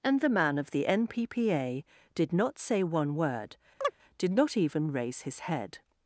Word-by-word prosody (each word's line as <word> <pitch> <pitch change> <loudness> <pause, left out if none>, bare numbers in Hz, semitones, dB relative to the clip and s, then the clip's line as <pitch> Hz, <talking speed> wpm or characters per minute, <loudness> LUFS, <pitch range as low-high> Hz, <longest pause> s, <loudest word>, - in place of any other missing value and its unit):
And 270 +1 +4
the 300 - +3
man 160 - +4
of 145 -1 -4
the 145 - 0
N 210 +5 +4
P 235 0 -3
P 235 -3 +1
A 135 -3 -2 0.3
did 165 -1 +1
not 210 +8 +2
say 210 -6 +1
one 155 -4 0
word, 135 -10 -2 0.6
did 185 0 +1
not 275 +2 +3
even 155 -4 +1
raise 125 -2 -4
his - - -8
head. - - -5
165 Hz, 200 wpm, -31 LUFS, 145-230 Hz, 0.6 s, And